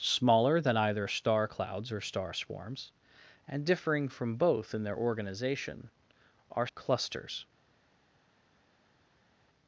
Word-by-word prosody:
Smaller 125 +5 +6
than 125 -8 +3
either 105 -1 +2
star 110 0 +2
clouds 110 +2 -6
or 105 - -3
star 95 -2 -4
swarms, 120 - -7 0.6
and 145 +2 -4
differing 155 -5 +2
from 120 -3 -4
both 115 -6 +2
in 110 -1 -2
their 100 -1 -3
organization, 115 +3 -3 0.6
are - - 0
clusters. - - -2
115 Hz, 105 wpm, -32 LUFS, 105-135 Hz, 0.6 s, Smaller